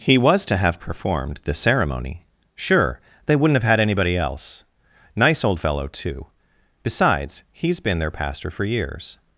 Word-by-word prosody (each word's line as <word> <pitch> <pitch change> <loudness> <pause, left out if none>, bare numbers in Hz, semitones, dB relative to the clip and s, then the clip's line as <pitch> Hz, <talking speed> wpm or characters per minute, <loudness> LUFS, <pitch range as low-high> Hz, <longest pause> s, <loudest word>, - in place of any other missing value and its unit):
"He 130 - +7
was 170 +10 +5
to 100 - +1
have 85 -2 +1
performed - - -5
the - - -3
ceremony?" 65 +4 0 0.3
"Sure. - - +2 0.3
They 150 - +5
wouldn't 150 0 +4
have 120 -3 +2
had 115 -1 +6
anybody 100 -5 +2
else. 85 - -5 0.5
Nice 155 -3 +4
old 100 -7 0
fellow, 70 -3 -3
too. - - -7 0.6
Besides, - - +1
he's 175 +1 -2
been 95 -7 -1
their 80 0 -3
pastor 75 -3 -6
for 100 - -5
years." 115 +2 -5
100 Hz, 160 wpm, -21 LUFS, 80-130 Hz, 0.6 s, He